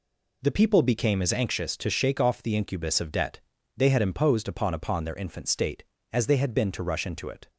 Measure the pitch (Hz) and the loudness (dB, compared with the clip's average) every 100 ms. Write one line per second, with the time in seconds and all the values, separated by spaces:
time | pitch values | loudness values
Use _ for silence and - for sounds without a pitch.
0 | _ _ _ _ 139 160 220 208 123 113 | _ _ _ _ 0 4 4 6 4 2
1 | 110 98 87 104 120 - 82 - 110 - | 2 2 0 0 -2 -2 -6 -4 -4 0
2 | 131 135 123 - 117 107 98 90 80 - | 0 2 0 0 -2 -2 -2 -4 -2 -2
3 | 82 82 78 - _ _ _ - 135 135 | -2 -2 -4 -6 _ _ _ 0 2 4
4 | 101 - 151 113 - - 101 82 - 90 | 2 2 2 2 -2 -2 -2 -2 -2 -2
5 | 80 80 92 - - - 80 - - _ | -2 -6 -8 -8 -6 -2 -2 -4 -16 _
6 | _ 120 113 139 135 113 101 90 87 80 | _ -2 2 2 2 0 0 -2 -4 -2
7 | 95 85 73 - - | -4 -6 -8 -12 -18